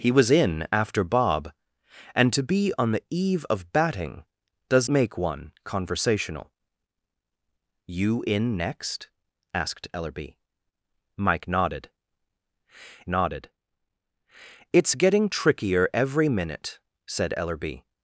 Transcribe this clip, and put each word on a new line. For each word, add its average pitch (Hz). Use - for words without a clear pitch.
He 120
was 123
in 95
after 107
Bob, 85
and 123
to 139
be 190
on 117
the 107
eve 180
of 98
batting 107
does 127
make 135
one 78
conversational. 92
"You 101
in 107
next?" -
asked -
Ellerby. 80
Mike 92
nodded 87
nodded. 87
"It's 170
getting 190
trickier 92
every 135
minute," 87
said -
Ellerby. 80